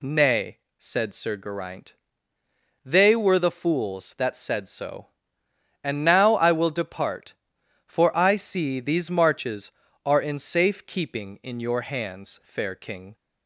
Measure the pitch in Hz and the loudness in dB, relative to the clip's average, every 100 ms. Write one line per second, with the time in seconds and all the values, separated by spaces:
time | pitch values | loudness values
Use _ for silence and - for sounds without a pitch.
0 | 131 151 143 117 98 - _ _ - 123 | -2 2 4 2 -2 -12 _ _ -4 -4
1 | 110 - 113 104 101 101 92 92 - _ | -4 -4 -6 -6 -6 -8 -8 -12 -18 _
2 | _ _ _ _ _ _ _ _ 131 170 | _ _ _ _ _ _ _ _ 2 6
3 | 202 226 202 185 170 - 170 147 104 95 | 6 6 4 4 2 0 0 0 0 -6
4 | - - 127 - - 110 95 - 95 98 | -12 -4 -4 -2 -4 -4 -4 -10 -8 -10
5 | - _ _ _ _ _ _ _ 143 143 | -16 _ _ _ _ _ _ _ -6 -2
6 | 156 180 214 226 170 165 165 151 160 - | 2 4 4 4 4 4 0 0 -6 -4
7 | 127 95 - _ _ _ _ _ _ - | -4 -4 -14 _ _ _ _ _ _ 2
8 | 170 165 185 208 - 185 147 131 123 170 | 2 4 2 2 -2 -4 -2 -2 -2 -2
9 | 170 175 165 151 123 104 - _ _ _ | 0 2 4 2 -6 -6 -10 _ _ _
10 | - 147 147 143 - 170 185 190 - 190 | 2 2 2 -4 -2 2 0 -2 -8 -6
11 | 160 110 98 101 127 120 117 120 - 139 | -4 -6 -10 -14 -10 -6 -2 -2 -2 -6
12 | 104 92 98 - _ - 101 92 - 95 | -6 -8 -12 -14 _ -8 -6 -8 -12 -12
13 | 92 107 _ _ | -12 -20 _ _